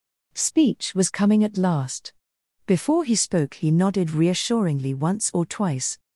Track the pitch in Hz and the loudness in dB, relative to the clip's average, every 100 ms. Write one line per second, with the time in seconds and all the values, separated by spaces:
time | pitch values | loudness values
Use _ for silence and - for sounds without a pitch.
0 | _ _ _ - - - 277 - - 185 | _ _ _ -8 -2 2 2 0 -4 -2
1 | 185 - 202 214 208 190 185 156 131 - | -2 2 2 4 2 0 0 0 -4 -10
2 | - _ _ _ _ _ - 180 - 320 | -14 _ _ _ _ _ 0 0 2 0
3 | 277 220 - 180 139 - 156 160 196 196 | 2 0 0 -2 -2 -2 0 2 2 0
4 | 170 156 170 175 - 233 180 139 135 135 | -2 2 0 0 -2 0 0 -2 -4 -2
5 | 160 208 - 180 170 - 196 131 - - | -2 -2 -2 -2 -4 -2 -2 -2 -6 -10
6 | _ | _